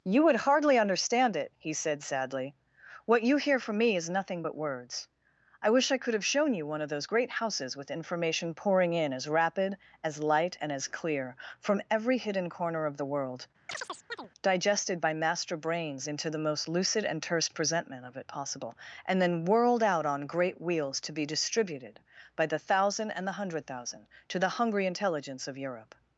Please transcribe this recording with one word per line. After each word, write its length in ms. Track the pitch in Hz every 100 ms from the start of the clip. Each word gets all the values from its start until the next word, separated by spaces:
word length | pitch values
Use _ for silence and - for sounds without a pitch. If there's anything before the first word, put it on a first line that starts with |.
"You 200 | 185 233
would 240 | 320 233 269
hardly 320 | 294 294 247
understand 560 | 208 175 - 240 254
it," 160 | 165 131 _
he 140 | 160
said 280 | 156 160 147
sadly; 540 | - 139 131 135 131 _ _ _ - -
"what 160 | - 233
you 160 | 233 285
hear 220 | 285 262
from 180 | - 208
me 180 | 233
is 140 | 185 165
nothing 340 | 185 190 180
but 140 | 160
words... 540 | - 156 127 123 - - _ _ _ _ _
I 80 | 214
wish 200 | 254 247
I 60 | 262
could 160 | -
have 100 | 220
shown 300 | 180 277 302
you 120 | 202
one 160 | 147 151
of 80 | 147
those 160 | 147
great 280 | 139 220 247
houses 440 | - 226 - 127
with 140 | 139 139
information 640 | 185 160 175 170 160 170
pouring 400 | 156 208 190 175
in 180 | 170 151
as 160 | 131 143
rapid, 480 | 156 165 - 196 196 - -
as 180 | 160 147
light, 380 | 151 151 180 -
and 100 | 151
as 200 | 139 -
clear, 480 | - 165 143 127 127 - -
from 200 | - 202 -
every 280 | 220 226 254
hidden 320 | 208 196 175
corner 360 | - 170 165 156
of 120 | 143
the 80 | 139
world, 420 | 143 131 127 - _ - - - - _ 466 220 _
digested 580 | 196 185 202 202 - 175
by 140 | 160
master 420 | 156 160 175 - 165
brains 520 | 160 170 160 135 139
into 240 | 147 165
the 100 | 156
most 260 | 156 151 -
lucid 380 | 170 185 220 -
and 160 | 160
terse 280 | - 170 -
presentment 540 | - 147 165 - 131
of 140 | 127 127
it 80 | -
possible, 500 | - 139 - 113 - - - -
and 160 | 190
then 240 | 180 170 170
whirled 380 | 226 240 240
out 240 | 220 170 151
on 180 | 143 143
great 340 | 165 180 -
wheels 400 | 165 165 139 135
to 100 | -
be 120 | 156
distributed 760 | 147 151 - 233 202 143 117 - _ - - -
by 120 | 156
the 100 | 156
thousand 540 | - 190 202 196 214
and 160 | - 185
the 60 |
hundred 340 | 180 196 160 -
thousand, 400 | 127 120 107 - - _
to 120 | 180
the 180 | 185 -
hungry 300 | 233 202 190
intelligence 600 | 175 202 151 139 131 -
of 80 | 135
Europe. 380 | 135 117 110 - _